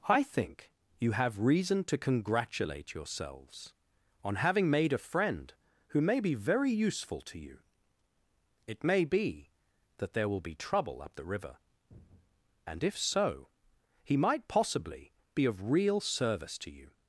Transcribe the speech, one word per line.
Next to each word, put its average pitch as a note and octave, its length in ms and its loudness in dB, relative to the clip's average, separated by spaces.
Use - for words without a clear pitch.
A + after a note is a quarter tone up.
I C4+ 140 6
think - 480 -4
you A#2 120 2
have A2 280 -2
reason F3+ 440 4
to D3+ 140 -2
congratulate G#2+ 960 -2
yourselves C#2 760 -10
on G2+ 120 -2
having F3+ 340 4
made D3 240 4
a - 120 -4
friend C#3+ 460 -2
who D3 120 2
may G#3 200 2
be F#3 140 0
very G3 380 2
useful G#3+ 500 -2
to - 160 -14
you. C#2 200 -12
It A2 160 -10
may F3+ 220 4
be A2 460 0
that - 160 -6
there G#2+ 140 2
will G2+ 120 0
be E2 140 -8
trouble E2 480 -2
up - 140 -14
the D2 140 -10
river; F#2 280 -6
and D#2+ 160 -6
if G3 140 -2
so, G#2+ 520 0
he C#3 140 2
might A3+ 320 2
possibly D#2+ 640 -2
be C#3+ 100 2
of G#2 260 0
real G3+ 300 4
service G#2 580 -2
to - 120 -12
you. C#2+ 220 -18